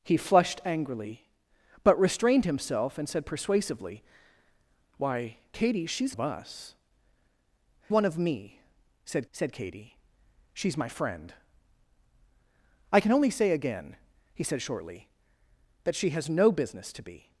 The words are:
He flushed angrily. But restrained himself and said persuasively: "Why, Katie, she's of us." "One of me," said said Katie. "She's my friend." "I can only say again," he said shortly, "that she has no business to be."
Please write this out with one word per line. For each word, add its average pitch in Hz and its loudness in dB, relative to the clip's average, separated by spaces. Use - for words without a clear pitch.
He 165 2
flushed - 4
angrily. 131 -6
But 190 8
restrained 233 4
himself 135 -2
and 147 -6
said 156 -4
persuasively: 135 -2
"Why, 120 -4
Katie, 220 0
she's 254 -4
of - -10
us." - -8
"One 214 4
of 165 0
me," 135 -4
said 139 -4
said 147 -4
Katie. 104 -10
"She's 175 -2
my 127 -2
friend." 90 -6
"I 202 8
can 208 4
only 277 4
say 208 2
again," 120 -2
he - -4
said 127 -4
shortly, 87 -10
"that 170 0
she 185 0
has 147 -4
no 180 6
business 139 -4
to - -14
be." 87 -18